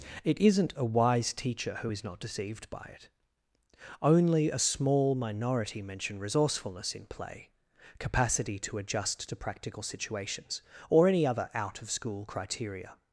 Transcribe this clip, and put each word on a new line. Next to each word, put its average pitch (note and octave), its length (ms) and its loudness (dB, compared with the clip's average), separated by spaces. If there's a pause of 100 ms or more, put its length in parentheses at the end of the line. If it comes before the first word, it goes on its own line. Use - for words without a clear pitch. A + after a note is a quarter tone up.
(240)
It D3+ 160 2
isn't F#3+ 360 6
a C3+ 100 0
wise A#2 480 4
teacher A2+ 480 -4
who A#2 100 -4
is G#2 140 -4
not F2+ 160 -10
deceived A2 500 -8
by - 240 -12
it. - 160 -20 (920)
Only D#3+ 500 6
a C3 80 -4
small C3+ 560 2
minority A#2 680 -2
mention G2 380 -8
resourcefulness G#2 760 -2
in G2+ 100 -14
play, - 440 -12 (480)
capacity A#2 600 0
to - 180 -8
adjust G2 520 -4
to A2+ 60 -6
practical - 480 -10
situations, - 800 -8 (280)
or D#3+ 180 8
any F3+ 180 4
other A#2 280 0
out G#2 280 -6
of A2+ 80 -12
school G2+ 360 -6
criteria. F#2+ 760 -8 (140)